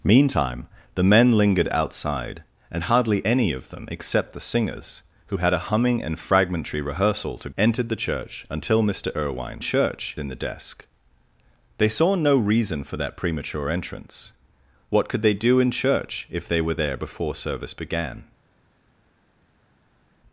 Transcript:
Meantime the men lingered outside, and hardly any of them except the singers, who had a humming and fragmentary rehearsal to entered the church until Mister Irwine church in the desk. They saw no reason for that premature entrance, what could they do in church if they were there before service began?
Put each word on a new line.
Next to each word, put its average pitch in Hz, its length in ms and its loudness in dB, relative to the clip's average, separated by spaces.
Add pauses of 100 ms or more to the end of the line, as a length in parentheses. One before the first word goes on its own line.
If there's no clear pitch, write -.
Meantime 87 640 2 (280)
the 90 80 2
men 113 300 6
lingered 101 380 4
outside, 73 720 -4 (300)
and 85 120 -4
hardly 113 420 2
any 113 280 2
of 65 180 -8
them - 200 -12
except - 420 -2
the - 80 -10
singers, - 600 -2 (240)
who 98 120 -4
had 90 140 2
a 85 140 -2
humming 120 360 0
and 78 180 -6
fragmentary 90 600 0
rehearsal 73 560 -2
to - 200 -10
entered 113 340 0
the 113 60 -2
church - 540 -6
until 110 320 2
Mister 104 340 0
Irwine 64 480 -4
church - 560 -2
in 71 120 -4
the 64 60 -6
desk. - 520 -8 (880)
They 107 120 4
saw 185 260 4
no 151 220 4
reason 104 460 2
for - 140 -8
that 71 200 -6
premature 76 520 -2
entrance, - 640 -6 (560)
what 104 200 2
could 110 120 -2
they 107 140 4
do 123 240 4
in 127 120 4
church - 600 -2
if 82 180 -6
they 85 120 2
were 80 140 0
there 73 220 -2
before 76 380 -6
service 67 400 -6
began? 78 520 -6 (2000)